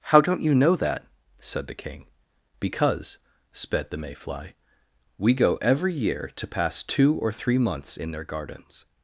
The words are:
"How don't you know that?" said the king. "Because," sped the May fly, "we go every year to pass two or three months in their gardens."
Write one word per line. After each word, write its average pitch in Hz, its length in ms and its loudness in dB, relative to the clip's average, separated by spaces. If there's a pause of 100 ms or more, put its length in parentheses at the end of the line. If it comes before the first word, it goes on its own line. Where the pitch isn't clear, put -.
"How - 200 8
don't 180 200 -2
you 156 120 2
know 143 220 4
that?" 73 320 -4 (320)
said 71 280 -6
the - 80 -12
king. 73 320 -14 (520)
"Because," - 600 -2 (320)
sped - 380 -2
the 78 80 -6
May 76 160 -8
fly, - 420 -10 (640)
"we 110 160 4
go 110 280 4
every 151 320 2
year 113 420 -2
to - 120 -6
pass 85 360 -2
two 143 320 4
or 151 160 -2
three - 260 0
months 92 400 0
in 80 160 -6
their 78 120 -8
gardens." - 600 -10 (180)